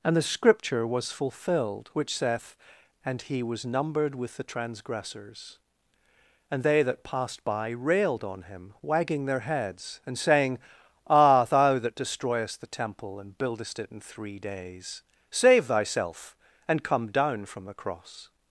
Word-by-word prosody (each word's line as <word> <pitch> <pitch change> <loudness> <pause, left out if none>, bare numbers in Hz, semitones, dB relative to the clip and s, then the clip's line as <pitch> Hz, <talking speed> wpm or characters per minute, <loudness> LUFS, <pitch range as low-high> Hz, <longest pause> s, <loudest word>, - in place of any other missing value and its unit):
And 165 +1 +3
the - - +5
scripture 150 - +3
was 120 0 -2
fulfilled, 135 - -3
which 150 -2 -2
saith, 115 -2 -3 0.5
"And 130 -2 -4
he 130 -4 -4
was 115 0 -6
numbered 145 +3 -1
with 125 -2 -8
the - - -6
transgressors." 115 -3 -9 0.9
And 140 -1 -3
they 150 0 +5
that 125 -2 -3
passed 130 -2 -5
by 110 +2 -3
railed 155 - +1
on 95 -1 -9
him, 95 +1 -18
wagging 155 -2 -1
their 135 -1 -1
heads, 100 - -5
and 125 -2 -7
saying: 140 -5 +4 0.5
"Ah, 145 -5 +8
thou 135 +2 +5
that 120 -2 -5
destroyest 120 -4 -3
the - - -14
temple, 100 -3 -8
and 100 -1 -17
buildest 115 -4 -5
it - - -8
in 105 - -15
three 100 -1 -12
days, 90 -3 -10 0.3
save 250 -1 +8
thyself, 100 -5 -2 0.3
and 160 -2 +1
come 115 -6 -1
down 135 -7 0
from 95 - -13
the 100 - -13
cross." - - -11
125 Hz, 150 wpm, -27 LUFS, 110-145 Hz, 0.9 s, Ah